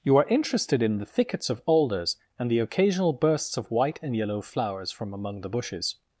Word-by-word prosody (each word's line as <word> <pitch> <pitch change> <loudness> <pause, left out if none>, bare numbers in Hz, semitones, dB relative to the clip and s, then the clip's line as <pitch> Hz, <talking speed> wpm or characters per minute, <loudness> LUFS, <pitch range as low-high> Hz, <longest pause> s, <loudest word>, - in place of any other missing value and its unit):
You 135 -1 +6
are 145 - +6
interested 235 - +2
in 110 -2 +2
the 100 - -6
thickets 195 - -1
of 120 -1 -5
alders 145 - +3 0.2
and 125 -1 -2
the 115 - +3
occasional 185 - +2
bursts 155 +3 +1
of 125 - -6
white 130 +6 +1
and 140 -7 -4
yellow 105 -1 -2
flowers 95 -2 -4
from 105 -3 -8
among 100 0 -7
the 95 - -8
bushes. 120 +4 -3
120 Hz, 205 wpm, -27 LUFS, 105-155 Hz, 0.2 s, You